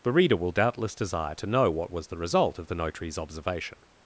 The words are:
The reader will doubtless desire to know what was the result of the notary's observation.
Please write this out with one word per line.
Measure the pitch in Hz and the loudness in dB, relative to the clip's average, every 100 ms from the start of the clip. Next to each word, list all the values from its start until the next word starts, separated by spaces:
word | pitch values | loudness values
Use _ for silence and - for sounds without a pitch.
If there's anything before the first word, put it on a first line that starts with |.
The | 120 | 4
reader | 147 180 | 4 6
will | 98 87 | 4 2
doubtless | 95 113 - 110 | 2 2 2 -6
desire | - 101 85 76 | -4 -4 -2 -4
to | 78 | -6
know | 95 123 113 | 0 2 4
what | 80 87 | 2 -4
was | 85 78 | -6 -6
the | 82 | -6
result | 85 185 117 - | 0 2 2 -2
of | 82 | -6
the | |
notary's | 87 80 - 85 78 | -4 -4 -4 -8 -8
observation. | 78 80 85 87 - - _ _ | -8 -6 -4 -4 -8 -12 _ _